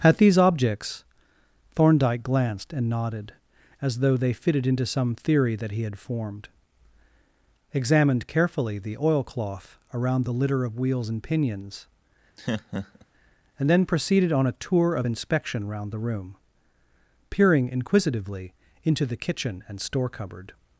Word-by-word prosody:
At 160 0 +8
these 205 -4 +7
objects 150 - +3 0.7
Thorndyke 140 -7 +5
glanced 130 - -1
and 120 -6 -2
nodded, 115 -2 -4 0.5
as 130 -3 -1
though 135 -1 +3
they 125 -1 0
fitted 140 - 0
into 130 -1 +1
some 125 0 -1
theory 130 -2 +2
that 110 -1 -7
he 115 +2 -3
had 105 -3 -7
formed; 105 -2 -8 1.2
examined 140 -2 +3
carefully 150 -10 0
the 105 +2 -8
oilcloth 125 -10 -2 0.2
around 125 +1 0
the 125 - -4
litter 135 +1 0
of 120 -1 -6
wheels 130 -3 -1
and 110 -1 -5
pinions, 110 -11 -3 1.7
and 140 +3 +2
then 180 +2 +6
proceeded 180 +1 +2
on 135 -2 +3
a 125 - -1
tour 170 -2 +2
of 125 - -1
inspection 120 -2 -2
round 105 -1 -8
the 110 - -6
room, 100 -4 -6 0.9
peering 170 -11 +4
inquisitively 120 - -1 0.3
into 155 -2 +1
the 120 -4 -6
kitchen 125 - -4
and 100 -2 -9
store 130 -2 -2
cupboard. 95 -6 -13
125 Hz, 140 wpm, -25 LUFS, 110-150 Hz, 1.7 s, At